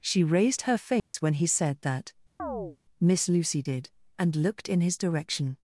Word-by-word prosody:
She 185 - +3
raised 190 +11 +3
her 245 -3 +2
face 230 -7 -3
when 155 -1 +2
he 170 +4 +1
said 160 -4 +2
that, 135 -1 -4 0.9
Miss 180 0 +4
Lucy 170 -4 +1
did, 130 0 -6 0.3
and 170 -3 +1
looked 185 +8 -1
in 180 -2 +2
his 175 +1 +1
direction. 150 -7 -2
170 Hz, 165 wpm, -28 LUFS, 150-185 Hz, 0.9 s, Miss